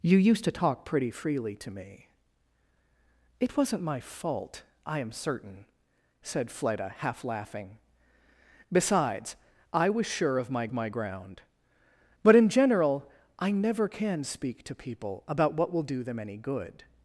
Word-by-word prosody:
"You 185 +1 +7
used 215 +3 +6
to - - +2
talk 160 -8 0
pretty 130 -6 0
freely 130 -7 -4
to - - -12
me." 100 0 -16 1.3
"It 250 0 -1
wasn't 250 -10 +1
my 150 -5 -3
fault, - - -7 0.2
I 155 -1 -3
am 115 -5 -6
certain," 105 -8 -7 0.6
said - - -4
Fleda - - -3
half - - -5
laughing. 105 -3 -8 0.9
"Besides, - - +2 0.4
I 170 +2 +4
was 220 +1 0
sure 140 -7 +1
of 130 -1 -2
my 120 -3 -2
my 115 -3 -3
ground. 95 -5 -8 0.8
But 220 +1 +11
in 230 -2 +10
general 170 - +4 0.3
I 185 +2 0
never 215 +1 +1
can 205 -8 -3
speak 130 -2 -6
to - - -10
people 105 -6 -10
about 155 0 +2
what 170 +2 0
will 165 -1 0
do 135 -3 -5
them 120 -2 -7
any 105 -1 -10
good." 130 +4 -7
140 Hz, 150 wpm, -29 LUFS, 110-190 Hz, 1.3 s, But